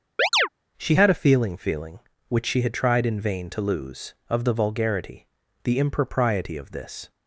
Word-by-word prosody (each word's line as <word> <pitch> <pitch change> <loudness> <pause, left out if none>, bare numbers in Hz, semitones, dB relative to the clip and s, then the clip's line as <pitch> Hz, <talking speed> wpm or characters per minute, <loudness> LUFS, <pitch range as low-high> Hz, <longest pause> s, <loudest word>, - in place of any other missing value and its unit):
She 155 - +1
had 200 +4 +7
a 175 - -3
feeling 125 -9 +4
feeling, 80 -2 -6 0.3
which 115 -1 -1
she 125 - +1
had 125 - -1
tried 120 -1 +2
in 110 -3 -2
vain 95 -4 -4
to 105 - -5
lose, 65 -10 -5
of 120 0 0
the 120 -1 +2
vulgarity, 110 -3 -2 0.4
the 120 +1 +1
impropriety 125 - 0
of 70 - -13
this. - - -10
115 Hz, 165 wpm, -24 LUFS, 95-125 Hz, 0.4 s, had